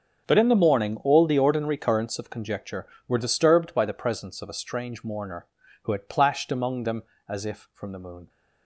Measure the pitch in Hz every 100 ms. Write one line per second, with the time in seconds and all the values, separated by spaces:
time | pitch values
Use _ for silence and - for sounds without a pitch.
0 | _ _ - 156 240 226 170 127 107 110
1 | 139 151 165 147 135 151 151 143 - 110
2 | 113 - - 120 107 104 - 98 - -
3 | - 123 117 - 156 170 165 - 107 -
4 | 123 107 98 - 113 - - 120 123 117
5 | 113 104 101 87 _ _ _ _ - 101
6 | _ - 139 139 - 127 123 127 113 113
7 | - _ - 101 107 101 _ _ 101 95
8 | 92 87 85 _ _ _